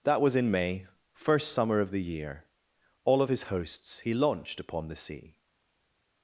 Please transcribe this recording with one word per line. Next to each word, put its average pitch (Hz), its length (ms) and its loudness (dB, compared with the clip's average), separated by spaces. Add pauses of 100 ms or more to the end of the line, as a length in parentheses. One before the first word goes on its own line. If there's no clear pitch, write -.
That 147 180 2
was 139 140 4
in 123 140 4
May, 92 380 0 (260)
first 151 400 2
summer 113 260 2
of 98 120 0
the 98 100 -2
year, 76 460 -8 (580)
All 135 160 4
of 131 80 0
his 131 160 0
hosts - 560 -4
he 117 160 -2
launched 123 480 -2
upon 80 280 -6
the 80 60 -8
sea. 78 440 -10 (840)